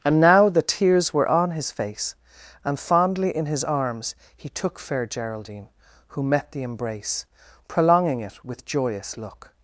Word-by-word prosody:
And 150 +2 +4
now 185 +5 +9
the 170 -4 +3
tears 180 -1 +2
were 145 -2 +2
on 175 +2 +2
his 155 -4 -4
face, 105 +1 -5 0.5
And 140 -1 -2
fondly 185 +2 +2
in 160 0 -2
his 150 0 -2
arms 130 -7 -3 0.2
he 145 - -13
took 185 +7 -5
Fair 130 -4 -4
Geraldine, 110 -3 -9 0.4
who 140 - -6
met 140 +1 0
the 140 -4 -7
embrace, 115 -3 -5 0.4
Prolonging 170 -5 +3
it 100 -2 -12
with 125 0 -12
joyous 125 -9 -4
look. - - -14
145 Hz, 160 wpm, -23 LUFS, 120-170 Hz, 0.5 s, now